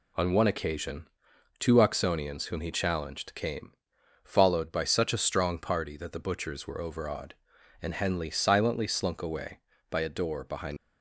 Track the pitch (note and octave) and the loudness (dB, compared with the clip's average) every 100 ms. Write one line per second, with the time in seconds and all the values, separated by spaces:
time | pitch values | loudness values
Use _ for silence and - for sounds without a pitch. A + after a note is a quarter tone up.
0 | _ - F2+ F#2+ A2 G2 F2 D#2 - C#2+ | _ -2 2 4 4 2 -4 -4 -6 -8
1 | - _ _ _ _ _ - A#2+ G#2+ - | -12 _ _ _ _ _ 6 8 8 4
2 | F#2+ E2 D2 C#2+ - E2 E2 - F2 D#2+ | 0 0 -2 -6 -6 -4 -4 -2 0 0
3 | D2 C#2 - - E2 C#2+ - _ _ _ | -4 -10 -12 -6 -6 -6 -10 _ _ _
4 | _ _ - - F#2+ F2 E2 E2 D#2+ - | _ _ 0 6 6 4 -2 -2 0 2
5 | A2+ A2+ - G2 F2+ E2+ - F2 D2+ D2 | 2 0 0 2 2 -2 -2 -2 -2 -8
6 | E2+ E2 F#2 F2 - C#2 - D2 E2+ D#2+ | -8 -6 -6 -4 -6 -8 -8 -6 -6 -6
7 | D2+ C#2+ C#2+ - _ _ - - E2+ E2 | -6 -6 -10 -18 _ _ -20 -8 -6 -2
8 | G2 F2+ D#2+ - - G2+ A2+ A#2 A2 - | 0 0 -2 -2 4 4 4 0 -2 -2
9 | F#2 E2+ E2 D#2 C#2 - _ _ _ E2 | -2 -2 -4 -4 -6 -12 _ _ _ -2
10 | D#2+ E2 E2+ D2 C2+ C#2+ D#2 D2 _ _ | -2 -2 -2 -4 -6 -6 -6 -8 _ _